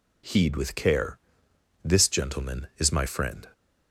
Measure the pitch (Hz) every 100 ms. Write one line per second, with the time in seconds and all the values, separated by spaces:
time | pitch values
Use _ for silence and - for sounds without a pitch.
0 | _ _ - 101 80 69 67 - 92 71
1 | - - _ _ _ _ _ _ 78 95
2 | - - 67 69 65 64 65 - 78 76
3 | 67 - 65 - - _ _ _ _